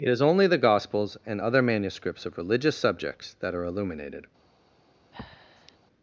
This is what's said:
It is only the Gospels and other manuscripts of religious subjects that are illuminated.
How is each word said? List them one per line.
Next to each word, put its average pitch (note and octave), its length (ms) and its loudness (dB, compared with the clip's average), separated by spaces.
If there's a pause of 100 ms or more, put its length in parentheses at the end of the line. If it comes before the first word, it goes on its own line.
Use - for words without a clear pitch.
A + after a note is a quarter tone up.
It C3 80 0
is B2 140 2
only F3+ 260 6
the F3 100 4
Gospels G#2 680 2
and G#2+ 160 -4
other A#2+ 240 2
manuscripts G2+ 640 -2
of F2+ 100 -10
religious B2 400 0
subjects - 640 -4
that F2+ 160 -6
are F2 80 -4
illuminated. E2+ 640 -8 (1700)